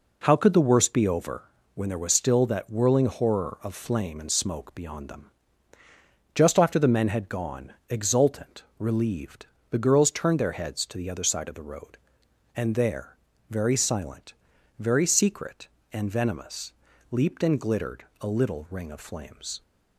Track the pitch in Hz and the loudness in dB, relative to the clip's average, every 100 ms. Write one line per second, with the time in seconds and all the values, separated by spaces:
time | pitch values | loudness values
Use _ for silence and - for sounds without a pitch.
0 | _ _ - 151 208 180 135 123 - 123 | _ _ 4 6 6 6 6 6 4 2
1 | 101 85 73 62 _ _ _ - 98 90 | 2 0 -4 -12 _ _ _ -8 -6 -6
2 | 85 - 135 123 123 101 - 110 123 135 | -2 0 2 2 2 0 -4 2 4 4
3 | 127 - 117 104 82 - 104 - - 117 | 2 0 0 0 -2 -8 -12 -12 -4 -2
4 | 92 78 78 - 95 78 - - 82 76 | -2 -10 -6 -4 -4 -8 -10 -14 -12 -12
5 | 69 71 71 _ _ _ _ - - - | -14 -16 -20 _ _ _ _ -20 -20 -20
6 | _ _ _ - 160 - 165 160 143 117 | _ _ _ 4 4 6 2 4 4 4
7 | 110 117 98 95 82 67 - - _ 117 | 2 -2 -4 -8 -6 -10 -16 -20 _ -6
8 | 104 123 139 - - - _ _ 110 113 | 0 2 2 0 -20 -20 _ _ -2 0
9 | 117 85 71 - - _ _ 120 127 143 | -2 -4 -10 -16 -20 _ _ 0 4 6
10 | 147 - 170 160 101 - 80 - - 92 | 4 2 0 2 0 -4 -8 -8 -8 -6
11 | 90 92 87 82 76 76 76 73 - - | -8 -4 -2 -4 -8 -12 -12 -14 -14 -20
12 | _ _ _ _ _ - 117 110 117 69 | _ _ _ _ _ -4 -2 2 0 -2
13 | - _ _ _ _ 110 110 131 - 110 | -12 _ _ _ _ -2 0 0 0 -2
14 | 78 67 - _ _ _ _ - 110 127 | -4 -14 -20 _ _ _ _ -6 0 2
15 | 175 - 202 - - - - _ _ 110 | 2 2 2 0 -14 -14 -20 _ _ -4
16 | 104 113 120 78 - - - _ _ _ | -2 0 0 -2 -10 -14 -14 _ _ _
17 | _ 123 156 - 165 147 110 107 69 64 | _ -2 -2 0 0 0 0 -2 -4 -10
18 | - _ 104 107 127 78 76 92 82 76 | -20 _ -4 0 0 -2 -8 -10 -10 -12
19 | - 80 73 - - - _ _ _ | -12 -12 -12 -16 -14 -14 _ _ _